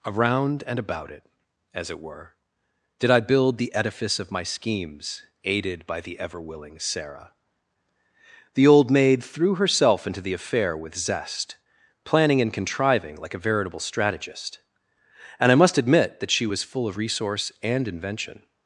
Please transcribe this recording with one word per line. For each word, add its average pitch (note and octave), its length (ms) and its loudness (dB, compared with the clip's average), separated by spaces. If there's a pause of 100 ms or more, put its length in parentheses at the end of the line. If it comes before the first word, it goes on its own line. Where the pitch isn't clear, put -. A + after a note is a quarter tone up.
Around B2+ 600 0
and B2 140 -4
about E2+ 320 -8
it, D2 140 -18 (500)
as E2+ 160 -8
it D#2 80 -10
were, D#2 340 -16 (640)
did B2 140 2
I B2 80 8
build C3 400 2
the A#2+ 140 -4
edifice G#2+ 440 -2
of G2 140 -8
my F#2 100 -4
schemes, E2+ 800 -6 (220)
aided F#2+ 420 -4
by E2+ 160 -8
the F2 180 -12
ever F2 220 -8
willing D#2+ 380 -14
Sarah. C#2+ 520 -10 (1200)
The C3 100 6
old C#3+ 240 8
maid C3+ 340 6
threw F3+ 320 0
herself D#3+ 520 2
into G2 120 -6
the F#2 140 -4
affair F2+ 420 -2
with D#2+ 220 -10
zest, - 600 -6 (460)
planning D3+ 380 4
and A2 100 0
contriving G2+ 680 -2
like D#2 180 -10
a F2+ 100 -12
veritable G#2 340 -2
strategist; - 800 -6 (840)
and B2 120 6
I B2+ 40 8
must F3 220 6
admit C3 420 2
that G2+ 120 -6
she - 160 -2
was G2 180 -4
full B2 240 -6
of F#2+ 100 -6
resource G#2 560 -4 (120)
and B2 240 -2
invention. F#2+ 560 -8 (220)